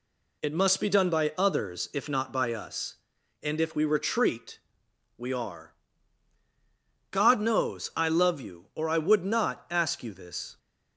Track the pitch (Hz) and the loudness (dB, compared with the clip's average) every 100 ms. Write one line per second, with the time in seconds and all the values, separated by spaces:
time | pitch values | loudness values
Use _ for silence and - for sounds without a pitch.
0 | _ _ _ _ 147 156 190 - 208 196 | _ _ _ _ -4 2 2 2 2 2
1 | 185 160 151 - 196 151 101 90 - 139 | 4 2 0 2 2 2 -4 -6 -6 -6
2 | 139 139 131 131 123 113 85 - - - | -2 -4 -2 -2 -2 -2 -6 -8 -10 -12
3 | _ _ _ _ 151 156 160 151 151 151 | _ _ _ _ -4 -2 0 0 2 2
4 | - - 226 117 - - _ _ _ _ | 0 2 2 0 -12 -20 _ _ _ _
5 | _ _ 123 127 110 82 80 _ _ _ | _ _ -4 -2 -4 -8 -16 _ _ _
6 | _ _ _ _ _ _ _ _ _ _ | _ _ _ _ _ _ _ _ _ _
7 | _ 190 220 233 214 214 131 95 - - | _ 4 4 4 4 2 2 -4 -8 -2
8 | 160 165 180 156 110 85 - - 160 160 | 0 4 2 0 -8 -12 -12 -4 0 0
9 | 156 208 185 226 165 123 - 175 165 - | 4 2 4 0 0 -4 -4 -2 -2 -4
10 | 117 95 87 - - - _ _ _ | -8 -10 -12 -12 -12 -18 _ _ _